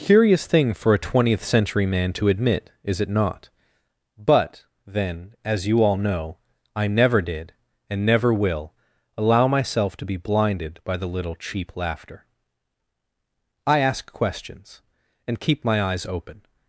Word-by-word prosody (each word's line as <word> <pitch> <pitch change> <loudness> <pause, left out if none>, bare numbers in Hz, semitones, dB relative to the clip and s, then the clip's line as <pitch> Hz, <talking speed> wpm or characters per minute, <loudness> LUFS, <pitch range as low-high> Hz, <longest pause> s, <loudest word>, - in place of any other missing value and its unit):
Curious 205 -3 +6
thing 145 -9 +4
for 110 +2 +3
a - - -1
Twentieth 115 +6 +1
Century 105 -3 +2
man 90 -1 -1
to 105 +3 -1
admit, 105 +2 +1
is 100 -3 -3
it 105 - -1
not? 105 -1 -2 0.7
But, 105 - +2 0.2
then, 95 -1 -5
as 105 -2 -2
you 115 +1 +4
all 100 -2 +3
know, 90 -6 -3 0.4
I 105 -1 -1
never 115 +2 +4
did, 85 -2 -7 0.4
and 100 0 -3
never 115 +1 +4
will, 85 -8 -1 0.5
allow 115 +3 +5
myself 130 -7 0
to - - -9
be 95 -1 -4
blinded 95 -4 -1
by 95 - -2
the 95 +1 -6
little 90 -2 -6
cheap 95 -1 -8
laughter. 85 -3 -7 1.4
I 150 +1 +5
ask 135 -1 -1
questions, - - -6 0.5
and 120 -1 -3
keep 150 -6 -1
my 110 -2 +2
eyes 95 -2 -3
open. 90 -3 -10
105 Hz, 150 wpm, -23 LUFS, 90-115 Hz, 1.4 s, Curious